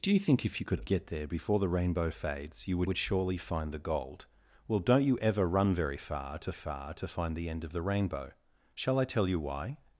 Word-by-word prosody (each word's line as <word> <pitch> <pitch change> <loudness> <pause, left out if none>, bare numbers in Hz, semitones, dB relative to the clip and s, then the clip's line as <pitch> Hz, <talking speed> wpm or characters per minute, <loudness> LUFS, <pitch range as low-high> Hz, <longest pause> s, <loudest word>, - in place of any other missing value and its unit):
Do 195 - +2
you 200 -1 +7
think 150 -10 +4
if - - -1
you - - -5
could - - -2
get - - 0
there 75 -2 -5
before 100 +6 +1
the 95 - +2
rainbow 90 -1 +1
fades 75 -1 -6
you 95 -2 0
would 90 +1 +1
would 95 -1 0
surely 95 -1 +2
find 80 -3 -4
the 75 -1 -9
gold? - - -3 0.4
Well, 105 -2 +2
don't 125 +9 +6
you 130 -3 +4
ever 105 -4 +3
run 95 +2 +4
very 70 -5 -1
far - - -6
to - - -5
far - - -7
to - - -6
find 85 -2 -3
the 85 0 -4
end 80 0 -5
of 80 - -12
the 85 - -2
rainbow. 95 -8 -1 0.4
Shall 130 0 +1
I 130 - +5
tell 110 -7 +1
you 90 -3 +1
why? 75 - -5
90 Hz, 240 wpm, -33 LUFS, 80-105 Hz, 0.4 s, you